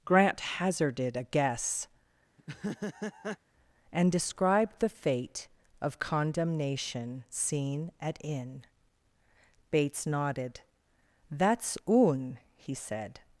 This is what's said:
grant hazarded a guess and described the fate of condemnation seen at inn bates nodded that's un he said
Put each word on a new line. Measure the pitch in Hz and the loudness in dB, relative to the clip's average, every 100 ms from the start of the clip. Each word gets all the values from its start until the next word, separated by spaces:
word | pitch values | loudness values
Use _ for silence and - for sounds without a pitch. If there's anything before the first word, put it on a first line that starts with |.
grant | - 185 196 - | 6 6 6 2
hazarded | - - 180 180 151 123 127 | -8 -2 -2 2 0 0 -4
a | 123 | -4
guess | 120 151 135 117 - - - _ _ _ _ _ - 135 202 - 202 - 208 - - 202 _ _ _ _ _ | 0 2 2 0 -4 -4 -6 _ _ _ _ _ -18 -8 -8 -6 -8 -8 -10 -8 -10 -10 _ _ _ _ _
and | - 180 | 2 2
described | 175 - - 185 202 220 - | 2 -4 0 2 4 2 0
the | 226 | -4
fate | - 156 123 127 - - _ _ _ | 0 0 0 -2 -12 -16 _ _ _
of | 147 - | -6 -4
condemnation | - 156 151 156 165 160 139 135 - 123 120 127 - | -2 0 0 0 0 0 -2 -2 -4 -8 -8 -10 -10
seen | - - 147 139 143 165 _ | -6 -2 -2 -2 -4 -6 _
at | 151 - | -6 -6
inn | 147 143 123 131 - _ _ _ _ _ _ _ _ _ _ | -6 -6 -6 -12 -18 _ _ _ _ _ _ _ _ _ _
bates | 156 143 - 156 | 2 2 -2 -2
nodded | 143 143 131 127 - _ _ _ _ _ _ _ | 0 0 -2 -6 -10 _ _ _ _ _ _ _
that's | 147 190 233 - - - | 2 2 2 -2 -6 2
un | 233 214 135 131 127 _ | 6 6 4 -4 -10 _
he | _ - | _ -8
said | 135 - 107 104 - _ _ | -8 -6 -8 -8 -14 _ _